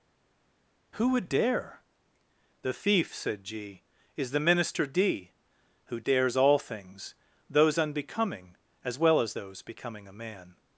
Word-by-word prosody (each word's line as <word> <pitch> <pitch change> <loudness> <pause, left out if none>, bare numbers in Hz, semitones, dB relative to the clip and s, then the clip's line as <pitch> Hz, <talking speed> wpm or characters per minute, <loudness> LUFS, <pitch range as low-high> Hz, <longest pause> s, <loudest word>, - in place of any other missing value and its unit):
Who 235 +3 +3
would 250 -8 +1
dare," 245 - 0 0.8
"The - - -3
thief," 200 -5 +2
said 100 -2 -5
G, 105 -3 -10 0.3
"is 130 -2 -3
the 145 +1 0
Minister 175 -2 +3
D, 140 - 0 0.5
who 120 -2 -7
dares 130 +1 +2
all 140 +2 +6
things, 100 -6 -11 0.3
those 150 +2 +4
unbecoming 150 - -3 0.3
as 125 0 -4
well 160 -2 +5
as 115 -2 -4
those 95 -1 -9
becoming 110 -3 -11
a 95 - -18
man. 100 -5 -12
130 Hz, 135 wpm, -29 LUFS, 105-160 Hz, 0.8 s, all